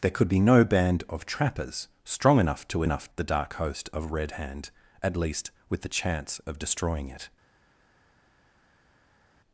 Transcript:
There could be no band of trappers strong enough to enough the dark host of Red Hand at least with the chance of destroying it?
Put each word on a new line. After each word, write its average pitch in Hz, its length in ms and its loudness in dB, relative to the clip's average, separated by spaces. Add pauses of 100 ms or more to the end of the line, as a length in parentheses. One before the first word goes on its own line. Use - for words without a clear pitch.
There 95 100 0
could - 160 2
be 95 120 4
no 117 260 8
band 90 440 4
of 80 160 -8
trappers - 640 -4 (160)
strong - 360 4
enough 78 300 0
to 82 140 0
enough 78 340 -2
the 82 80 -4
dark 73 300 -2
host - 380 -4
of 80 200 -4
Red 78 200 -4
Hand 71 380 -10 (320)
at 92 140 -2
least 82 340 -4 (200)
with 90 100 -2
the - 80 -8
chance - 520 -4
of 76 180 -10
destroying 78 500 -4
it? - 220 -16 (2250)